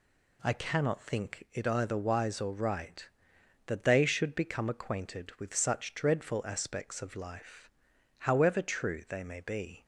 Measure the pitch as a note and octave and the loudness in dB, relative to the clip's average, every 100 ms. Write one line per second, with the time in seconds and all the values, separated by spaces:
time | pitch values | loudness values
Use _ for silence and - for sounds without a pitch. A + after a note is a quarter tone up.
0 | _ _ _ _ A#2+ - - D#3+ C#3 - | _ _ _ _ -2 -2 0 2 2 0
1 | - A2+ G2 - - - A#2 A#2 A2+ A2 | -2 -4 -4 -10 -10 -2 0 2 2 0
2 | G#2 A#2 A2+ G2+ G2+ G2 A2 F#2 E2 - | 2 2 2 -2 -4 0 0 -2 -6 -16
3 | - _ _ _ _ _ - G#2+ - B2 | -20 _ _ _ _ _ -6 0 6 8
4 | D3 - D3+ C#3+ D#3+ - A2+ A#2+ - G2 | 6 2 0 0 -2 -2 -2 -4 -4 -6
5 | F#2 F#2+ F2 - G2+ - - - - - | -4 -10 -10 -10 -6 0 0 0 -4 0
6 | D3 D#3+ - A2 G#2 G2 - G2+ - - | 2 2 0 -4 -2 -6 -4 -6 -8 -10
7 | F#2+ G2 F2+ F2+ - - - _ _ _ | -8 -8 -8 -10 -14 -20 -20 _ _ _
8 | _ _ - C3 E3 F#3 F#3 - A2 D#2+ | _ _ 2 6 6 4 -2 -2 -2 -2
9 | - F#2+ F2+ F2 F2 G#2+ E2+ F2 | -6 -8 -6 -10 -6 -6 -6 -12